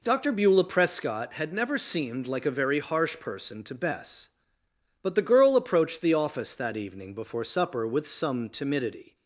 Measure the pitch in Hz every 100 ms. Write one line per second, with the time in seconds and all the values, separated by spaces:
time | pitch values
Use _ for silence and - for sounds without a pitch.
0 | 233 254 285 208 202 190 180 185 175 -
1 | 135 107 120 - 156 196 240 285 - 175
2 | 127 123 127 131 147 131 135 143 139 160
3 | 160 - - 98 - 107 104 127 170 101
4 | - - - _ _ _ _ _ _ _
5 | 190 180 202 254 269 262 - 175 160 -
6 | 170 156 151 135 107 - 117 110 101 95
7 | 95 101 113 117 113 180 175 123 113 135
8 | 147 - 156 127 113 - 139 143 117 -
9 | - _